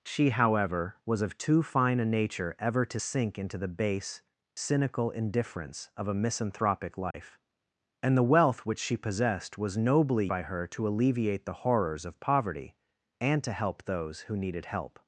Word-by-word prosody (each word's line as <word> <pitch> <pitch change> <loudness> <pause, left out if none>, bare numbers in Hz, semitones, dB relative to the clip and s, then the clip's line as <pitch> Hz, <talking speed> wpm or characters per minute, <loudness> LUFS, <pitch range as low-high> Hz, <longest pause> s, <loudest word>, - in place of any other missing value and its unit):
She, 145 -1 +3
however, 105 -7 +2
was 115 -2 0
of 105 -4 -3
too 155 +2 +4
fine 125 -4 +2
a 115 - +1
nature 110 -6 -1
ever 120 +3 +1
to 115 - -6
sink 110 -2 -2
into 95 0 -6
the 100 +2 -4
base, 100 +2 -3 0.3
cynical 135 -5 0
indifference 110 - -4
of 100 - -5
a 105 - -1
misanthropic 105 -2 -1
life, - - -8 0.6
and 130 0 +4
the 125 +1 +5
wealth 155 -6 +6
which 110 -1 -2
she 120 - -1
possessed 110 -2 -2
was 105 0 -3
nobly 125 -3 +4
by 90 -2 -2
her 85 +1 -5
to 110 +3 -3
alleviate 110 -2 +1
the - - -8
horrors 95 -10 +1
of 85 - -12
poverty 95 - 0 0.4
and 140 +3 +2
to 120 - -3
help 100 -3 -4
those 80 -5 -5
who 110 - -6
needed 90 -4 -4
help. - - -7
110 Hz, 170 wpm, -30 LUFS, 95-125 Hz, 0.6 s, wealth